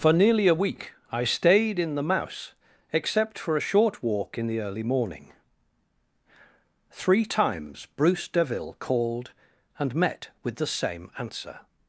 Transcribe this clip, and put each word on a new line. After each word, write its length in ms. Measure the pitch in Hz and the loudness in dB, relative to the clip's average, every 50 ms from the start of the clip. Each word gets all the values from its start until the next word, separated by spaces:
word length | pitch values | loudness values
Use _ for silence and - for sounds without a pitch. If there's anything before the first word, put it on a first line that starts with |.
For 120 | - 156 165 | 6 6 6
nearly 340 | 170 196 226 226 220 208 | 6 6 6 4 4 4
a 80 | 180 165 | 4 4
week 380 | 160 196 185 - - - - - _ _ _ | 4 2 -2 -2 -6 -14 -18 -20 _ _ _
I 140 | - 120 123 | -4 -2 -2
stayed 520 | 117 - - - 170 190 214 226 220 202 | -2 -2 2 4 6 6 6 4 2 -2
in 160 | 180 170 160 147 | -2 -2 -2 -2
the 80 | 143 | -2
mouse 540 | 143 160 190 175 80 - - - - - _ _ _ _ _ _ _ _ | 0 0 0 -2 -2 -6 -10 -14 -16 -18 _ _ _ _ _ _ _ _
except 460 | - 160 - - - 214 220 220 - | -4 -2 -2 0 0 0 0 0 -4
for 180 | - - 170 156 | -8 -4 -2 -2
a 60 | 151 | 0
short 400 | - - - 202 226 220 - - | 0 2 4 4 4 4 0 -2
walk 380 | - 117 107 101 98 - - 120 | -2 -2 0 -2 -4 -4 -6 -6
in 80 | 117 | -4
the 120 | 113 110 113 | -2 -2 -2
early 240 | 107 101 98 107 | -4 -4 -4 -4
morning. 520 | 110 117 131 131 117 98 85 - - - - _ _ _ _ _ _ _ _ _ _ _ _ _ _ _ _ _ _ _ _ - - _ _ _ _ _ _ _ _ _ | -2 0 0 0 0 -2 -4 -12 -16 -20 -20 _ _ _ _ _ _ _ _ _ _ _ _ _ _ _ _ _ _ _ _ -20 -20 _ _ _ _ _ _ _ _ _
Three 360 | - - - - 190 226 220 | -16 -4 2 4 4 4 2
times 600 | 220 - - 196 139 95 82 76 73 73 - - _ _ - | 0 0 0 2 2 0 -4 -8 -12 -14 -16 -20 _ _ 2
Bruce 280 | 143 175 190 - - | 2 2 2 0 -6
Deville 500 | - - 175 165 131 120 92 80 76 80 _ | -4 -2 -2 0 0 -2 -6 -6 -8 -10 _
called, 540 | - - 131 120 120 117 117 120 123 - _ _ _ _ _ _ _ _ _ - | -4 -2 0 0 0 -2 -4 -6 -8 -12 _ _ _ _ _ _ _ _ _ -4
and 160 | 147 131 120 | -4 -2 0
met 360 | 156 180 156 - _ - - _ _ | 0 0 0 -2 _ -16 -20 _ _
with 140 | _ 123 117 | _ -6 -4
the 100 | - 156 | -4 -6
same 440 | - - - - 101 87 85 85 - _ - | -4 -4 -4 -4 -4 -4 -8 -14 -16 _ -10
answer. 420 | 123 117 - - - 73 62 - - _ _ _ _ | -10 -8 -10 -12 -14 -14 -16 -18 -20 _ _ _ _